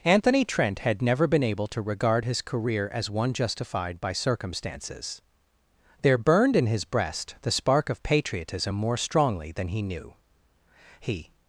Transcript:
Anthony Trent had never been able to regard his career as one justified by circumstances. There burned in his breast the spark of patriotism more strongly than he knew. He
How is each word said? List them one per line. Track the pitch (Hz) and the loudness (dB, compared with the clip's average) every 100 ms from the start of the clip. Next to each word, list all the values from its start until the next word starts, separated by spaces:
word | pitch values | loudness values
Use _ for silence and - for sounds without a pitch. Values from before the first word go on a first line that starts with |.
Anthony | 170 202 247 269 | 6 4 6 4
Trent | 254 - 117 98 | 2 0 0 0
had | 120 104 | -2 0
never | 120 127 160 | 2 2 4
been | 156 | 4
able | 120 101 107 | 2 0 -4
to | - | -4
regard | 104 101 117 113 | -4 0 2 2
his | 117 123 | 0 -4
career | - 120 117 107 101 | -4 -4 0 0 -2
as | 117 107 | -4 -4
one | 104 123 | -2 -2
justified | 120 120 - - 98 87 87 | 0 -2 -4 -6 -4 -4 -6
by | 98 | -6
circumstances. | 90 135 120 95 - - - - - - - _ _ _ _ _ _ _ _ | -2 -2 -2 -4 -6 -8 -10 -12 -12 -12 -14 _ _ _ _ _ _ _ _
There | 139 127 | 2 4
burned | 117 175 262 | 6 6 6
in | 220 | 4
his | 117 110 | 2 0
breast | - 120 85 - - - | 0 -2 -2 -4 -12 -8
the | 117 | -4
spark | - - 143 - | -2 2 2 0
of | 123 | -6
patriotism | - 151 - 92 80 92 - | 0 0 0 -6 -6 -6 -2
more | 101 110 120 | -2 -2 -2
strongly | - 160 143 90 78 | 0 2 2 0 -6
than | 90 90 | -6 -4
he | 107 | -4
knew. | 98 85 - - _ _ _ _ _ _ - - | -4 -6 -10 -20 _ _ _ _ _ _ -20 -10
He | - 92 - _ | -6 -6 -8 _